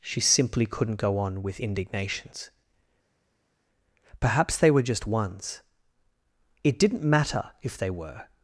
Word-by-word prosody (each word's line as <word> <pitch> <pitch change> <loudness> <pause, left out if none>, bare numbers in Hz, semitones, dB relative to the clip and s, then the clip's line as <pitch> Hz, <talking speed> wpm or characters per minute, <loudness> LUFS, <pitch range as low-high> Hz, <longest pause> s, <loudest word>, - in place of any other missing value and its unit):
She - - -5
simply 120 -3 +5
couldn't 110 -1 -3
go 100 -1 -1
on 95 -1 -4
with 95 -1 -7
indignations. 100 -2 -6 1.7
Perhaps - - +2
they 160 - +7
were 140 -3 +5
just 120 -6 -3
ones. 105 -3 -4 1.0
It 145 -4 +2
didn't 210 +1 +3
matter 150 -1 +1
if - - -8
they 95 - -3
were. 85 -3 -11
110 Hz, 130 wpm, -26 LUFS, 95-135 Hz, 1.7 s, they